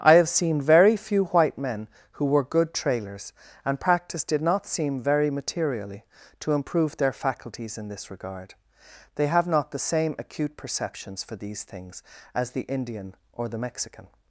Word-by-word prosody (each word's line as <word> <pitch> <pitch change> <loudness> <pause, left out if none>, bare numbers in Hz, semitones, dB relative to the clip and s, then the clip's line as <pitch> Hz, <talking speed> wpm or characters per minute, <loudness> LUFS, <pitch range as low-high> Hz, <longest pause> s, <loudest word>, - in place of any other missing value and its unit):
I 155 - +11
have 170 -1 +8
seen 165 -3 +3
very 165 +10 +8
few 205 -2 +1
white 170 -5 +3
men 115 -6 -4 0.3
who 145 - -2
were 145 0 +4
good 165 +4 +1
trailers, 100 -4 -3 0.3
and 135 0 -1
practice 175 -3 +1
did 150 -1 0
not 175 +5 +1
seem 145 -5 -2
very 145 +3 +3
materially 130 - -4 0.3
to 155 - -1
improve 150 +2 0
their 135 -2 +2
faculties 120 -4 -5
in 105 -1 -9
this 105 -1 -10
regard; 95 -1 -11 0.6
they 150 0 +2
have 175 +3 +4
not 155 -5 +1
the - - -6
same 160 +3 0
acute 150 -1 -6
perceptions 95 0 -5
for 110 - -10
these 105 0 -8
things 90 -1 -13 0.3
as 125 0 -2
the 130 - -3
Indian 120 -8 -6 0.2
or 120 0 -4
the 115 -1 -7
Mexican. 125 0 -7
140 Hz, 170 wpm, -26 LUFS, 115-160 Hz, 0.6 s, I